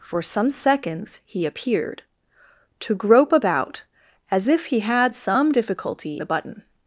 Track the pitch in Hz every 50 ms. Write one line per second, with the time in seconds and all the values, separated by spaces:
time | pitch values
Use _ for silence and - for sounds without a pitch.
0 | - - - 175 165 - - 208 214 277 277 - - 269 185 180 - 170 160 165
1 | - - - - _ _ - 190 165 151 _ - - 254 226 170 - - - -
2 | _ _ _ _ _ _ _ _ _ _ _ _ _ _ _ _ - - 214 190
3 | - 202 226 254 294 285 330 302 226 185 165 139 - - - - - _ _ _
4 | _ _ _ _ _ _ 196 190 190 247 320 320 - - 262 220 202 220 240 247
5 | 247 254 247 - - - 196 254 294 311 285 247 226 - 190 - - - - -
6 | - 156 147 - 151 - 156 143 - 117 113 - _ _ _ _ _